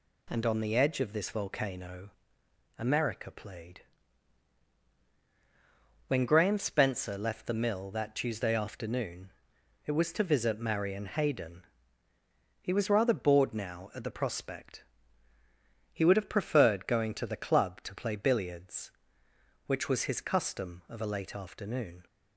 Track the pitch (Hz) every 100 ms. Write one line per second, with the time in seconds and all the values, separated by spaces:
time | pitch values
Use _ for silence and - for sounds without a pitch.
0 | _ _ - 117 113 110 110 113 151 156
1 | 113 104 - 110 101 - 107 92 90 90
2 | 101 _ _ _ _ _ _ - 117 147
3 | 143 92 - - 104 92 85 90 _ _
4 | _ _ _ _ _ _ _ _ _ _
5 | _ _ _ _ _ _ _ _ _ _
6 | _ 131 127 151 180 208 - - 135 123
7 | - 101 110 110 - 113 117 95 98 107
8 | 107 - 120 110 117 113 104 - 110 123
9 | 95 87 95 _ _ _ _ _ - 147
10 | 165 - 185 135 113 107 117 104 101 98
11 | 98 - 151 113 82 85 - _ _ _
12 | _ _ _ _ _ _ - 190 196 208
13 | 233 175 147 143 127 110 95 87 95 127
14 | 117 - 127 - - 87 - - _ _
15 | _ _ _ _ _ _ _ _ _ -
16 | 160 190 208 208 - 156 123 98 - 117
17 | 110 104 107 110 - 151 95 90 - -
18 | 117 104 139 120 90 87 92 - - _
19 | _ _ _ _ _ _ - 135 - 127
20 | - 123 - 190 - - 90 87 - 117
21 | 107 101 95 104 92 - 104 127 95 90
22 | - _ _